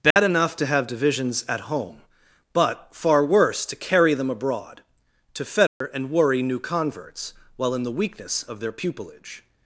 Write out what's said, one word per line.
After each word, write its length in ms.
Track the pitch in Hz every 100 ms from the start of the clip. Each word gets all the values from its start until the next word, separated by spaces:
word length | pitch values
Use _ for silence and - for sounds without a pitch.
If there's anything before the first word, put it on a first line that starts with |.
Bad 200 | 156 196
enough 320 | 202 170 165
to 100 | -
have 220 | 139 143 120
divisions 580 | 117 143 131 127 117 -
at 220 | 113 -
home, 280 | 147 98 - _ _ _ _ _
but 340 | 170 139 117 -
far 320 | - 165 147
worse 440 | 143 202 143 101 -
to 80 |
carry 400 | - - 185 165
them 160 | 135 131
abroad, 500 | 113 135 117 - - _ _ _ _ _
to 100 | -
fetter 400 | 143 - 185 _
and 240 | 143 135 131
worry 320 | 160 147 127
new 180 | 127 123
converts, 760 | - 170 156 95 80 - - - -
while 200 | - 127
in 80 | 127
the 80 | 123
weakness 500 | 127 214 - 92 -
of 200 | - 107
their 100 | 113
pupilage. 720 | - 180 135 92 - - - _ _